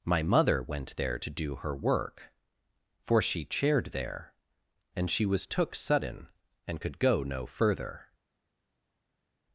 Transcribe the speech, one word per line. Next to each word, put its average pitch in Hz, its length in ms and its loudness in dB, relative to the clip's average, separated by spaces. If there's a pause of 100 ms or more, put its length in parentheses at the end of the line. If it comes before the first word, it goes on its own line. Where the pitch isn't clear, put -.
My 85 200 2
mother 95 400 4
went 71 320 -6
there 64 240 -2
to - 120 -6
do 73 260 -4
her 71 200 -4
work, 80 560 -2 (680)
for 113 240 2
she 78 220 -2
chaired 143 420 0
there, 53 480 -6 (600)
and 90 140 0
she - 160 2
was 95 220 2
took - 280 0
sudden 64 560 0 (360)
and 85 140 -4
could 73 200 -6
go 113 240 4
no 67 240 -4
further. 80 640 -2 (1500)